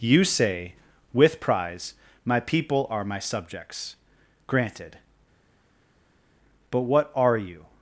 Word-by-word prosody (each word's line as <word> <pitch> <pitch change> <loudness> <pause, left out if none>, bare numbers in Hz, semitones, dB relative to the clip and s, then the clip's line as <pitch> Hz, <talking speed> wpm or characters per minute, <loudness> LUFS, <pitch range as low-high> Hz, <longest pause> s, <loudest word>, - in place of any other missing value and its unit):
You 140 +10 +7
say 90 - +1 0.4
with 155 +5 +6
prize, 85 - -2 0.3
"My 120 0 +3
people 140 +2 0
are 110 -2 -3
my 100 0 -6
subjects." 95 - -8 0.5
Granted, 125 -6 -2 1.7
but 125 0 0
what 150 +2 +3
are 125 -3 +4
you? 90 -5 -10
120 Hz, 105 wpm, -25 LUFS, 100-140 Hz, 1.7 s, You